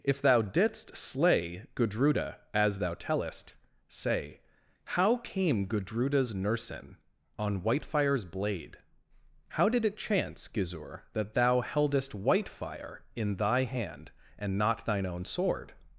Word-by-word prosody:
If 140 0 0
thou 130 -4 +6
didst 105 -3 +1
slay 85 +4 +2
Gudruda 120 +6 +1
as 105 -2 +3
thou 90 -3 -1
tellest, - - -3 0.3
say, - - -1 0.4
how 205 +7 +3
came 185 - 0
Gudruda's 120 +6 0
nursin 105 +4 -1 0.4
on 105 -3 -2
Whitefire's 140 - +1
blade? 95 -1 -5 0.7
How - - +3
did 235 -1 +1
it 215 0 0
chance, 210 -3 0
Gizur, 90 -6 -5
that 110 0 -3
thou 125 +1 +4
heldest 140 0 +1
Whitefire 100 -2 -2
in 105 -4 -1
thy 110 +6 +2
hand 100 - -6 0.3
and 100 -1 -3
not 115 +2 +1
thine 100 -3 0
own 90 0 -5
sword? - - -1
110 Hz, 125 wpm, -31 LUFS, 100-140 Hz, 0.7 s, thou